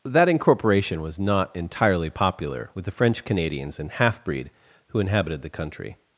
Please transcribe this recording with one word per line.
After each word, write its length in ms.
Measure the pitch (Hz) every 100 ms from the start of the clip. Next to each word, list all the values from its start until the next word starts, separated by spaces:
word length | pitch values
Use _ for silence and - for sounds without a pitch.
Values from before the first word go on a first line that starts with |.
That 240 | 135 139 175
incorporation 720 | 160 - 135 110 98 95 82
was 180 | 78 78
not 360 | 98 98 95
entirely 540 | 90 85 - 110 87 80
popular 640 | - 95 - 76 65 -
with 120 | 95
the 60 | 92
French 340 | - 120 113
Canadians 540 | - 101 82 71 71 -
and 120 | 76
half 320 | - 120 -
breed 260 | - 69 65 _ _ _ _
who 120 | 110
inhabited 420 | 95 104 80 78
the 80 | 67
country. 480 | - 78 - 50 - _